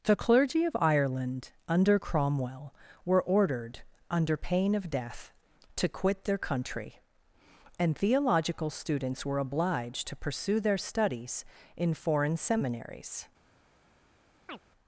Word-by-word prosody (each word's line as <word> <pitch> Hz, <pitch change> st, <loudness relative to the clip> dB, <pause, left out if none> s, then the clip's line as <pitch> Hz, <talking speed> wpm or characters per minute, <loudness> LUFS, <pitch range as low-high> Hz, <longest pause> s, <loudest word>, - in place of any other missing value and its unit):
The 210 Hz, -, +6 dB
clergy 270 Hz, +9 st, +4 dB
of 335 Hz, -, -2 dB
Ireland, 130 Hz, -5 st, +1 dB, 0.2 s
under 190 Hz, +5 st, +5 dB
Cromwell, 140 Hz, -4 st, -2 dB, 0.3 s
were 185 Hz, +1 st, +5 dB
ordered, 135 Hz, -, +1 dB, 0.3 s
under 160 Hz, -2 st, +1 dB
pain 185 Hz, +5 st, +1 dB
of 185 Hz, -6 st, -4 dB
death, 125 Hz, -4 st, -6 dB, 0.4 s
to -, -, +2 dB
quit 195 Hz, +1 st, -2 dB
their 200 Hz, -1 st, +1 dB
country, 130 Hz, -7 st, -5 dB, 0.8 s
and 165 Hz, -4 st, +2 dB
theological 195 Hz, -, +2 dB
students 135 Hz, -2 st, -4 dB
were 140 Hz, 0 st, -1 dB
obliged 140 Hz, -3 st, -2 dB
to 145 Hz, -, -7 dB
pursue 195 Hz, -, -1 dB
their 205 Hz, -2 st, +2 dB
studies 175 Hz, -, -2 dB, 0.3 s
in 170 Hz, -1 st, 0 dB
foreign 150 Hz, 0 st, +1 dB
seminaries. 130 Hz, -, -3 dB
160 Hz, 115 wpm, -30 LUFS, 135-195 Hz, 0.8 s, The